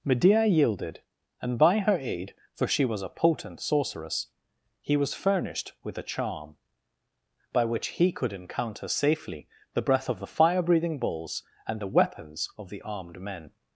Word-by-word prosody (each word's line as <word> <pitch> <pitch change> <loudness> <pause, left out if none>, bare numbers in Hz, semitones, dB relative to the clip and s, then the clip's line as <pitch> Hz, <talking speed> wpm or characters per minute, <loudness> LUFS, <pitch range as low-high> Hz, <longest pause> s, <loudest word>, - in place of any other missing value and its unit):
Medea 185 - +5
yielded, 150 - +2 0.4
and 125 -1 -2
by 175 +7 +7
her 205 -1 +3
aid, 100 - -5 0.2
for - - 0
she 145 - +3
was 110 -5 -2
a 95 - -5
potent 165 -1 0
sorceress, 130 - -1 0.5
he 145 - +2
was 140 -1 0
furnished 195 -1 -1
with - - -7
a - - -5
charm, 75 -1 -5 1.0
by 120 - +4
which 115 0 -2
he 180 +2 +3
could 125 - -3
encounter 100 +4 -6
safely 150 - 0 0.3
the - - +1
breath - - +2
of - - -1
the - - -7
fire 170 +3 +4
breathing 170 -2 +2
bulls 80 -10 -4 0.2
and 110 -1 -3
the 100 - -4
weapons 80 -4 +1
of 105 -4 -11
the 100 - -9
armed 95 -4 -8
men. 95 -6 -8
125 Hz, 165 wpm, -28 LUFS, -, 1.0 s, by